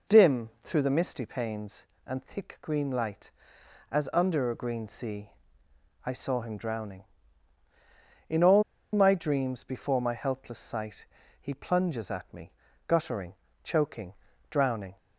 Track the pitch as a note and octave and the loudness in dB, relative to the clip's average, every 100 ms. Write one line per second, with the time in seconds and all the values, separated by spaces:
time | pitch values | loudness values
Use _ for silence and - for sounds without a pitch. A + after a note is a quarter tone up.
0 | _ G#3+ F3 B2+ A2+ _ - D#3 C3+ C#3+ | _ 8 8 4 -4 _ -2 0 2 2
1 | F3+ - A#2+ - A#2 G#2+ G#2+ - - _ | 0 -4 -6 -6 -4 -6 -8 -10 -14 _
2 | - C3 - - - - - D3+ C#3+ B2+ | -8 -8 -8 -12 -12 -16 -4 -2 -2 -2
3 | A2+ G2+ - _ - - - - _ D3+ | -4 -6 -18 _ -20 -20 -20 -20 _ -2
4 | C#3+ E3+ F#3+ D#3+ B2 A#2 A#2+ A#2 A2 - | 0 0 2 2 0 -2 -4 -4 -6 -6
5 | A#2 G#2 G#2+ _ _ _ _ - _ _ | -6 -8 -10 _ _ _ _ -20 _ _
6 | - B2+ - B2+ A#2 G#2+ A2+ A2+ G#2+ F#2+ | -8 -6 -2 -2 -4 -6 -4 -4 -6 -12
7 | - _ _ _ _ _ _ _ _ - | -18 _ _ _ _ _ _ _ _ -20
8 | _ - _ D#3+ F3 G3+ G#3+ _ _ G#3 | _ -20 _ 4 6 6 4 _ _ 4
9 | F#3+ G3 D#3 C#3 C3 B2+ - C3 - C3 | 4 4 0 0 -2 -6 -8 -8 -2 0
10 | B2 A#2 C#3 C3 - A#2 - A#2 G#2+ - | 0 -2 -4 -4 -6 -8 -4 -6 -6 -12
11 | - _ - _ - C#3 - F3+ F#3 B2+ | -20 _ -20 _ -10 -10 0 0 2 -4
12 | G#2 F#2+ - F2+ E2 _ _ _ - E3 | -4 -6 -8 -14 -16 _ _ _ 0 0
13 | - A2+ F2+ - _ _ - D#3+ D3 - | 2 -6 -6 -14 _ _ -2 0 0 -4
14 | F#2 - _ _ _ D3 C3+ A2+ F#2+ F#2+ | -12 -16 _ _ _ 0 0 -2 -8 -14
15 | _ | _